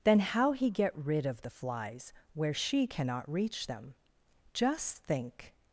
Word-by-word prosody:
Then 215 -1 +9
how 235 +7 +4
he 265 -2 +2
get 200 -5 +1
rid 150 0 0
of 130 -5 -3
the 120 - -9
flies 120 -1 -7 0.2
where 155 -1 0
she 275 - +3
cannot 130 - -3
reach 205 +8 -1
them? - - -9 0.6
Just 265 +6 +1
think! 125 -5 -5
155 Hz, 155 wpm, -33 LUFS, -, 0.6 s, Then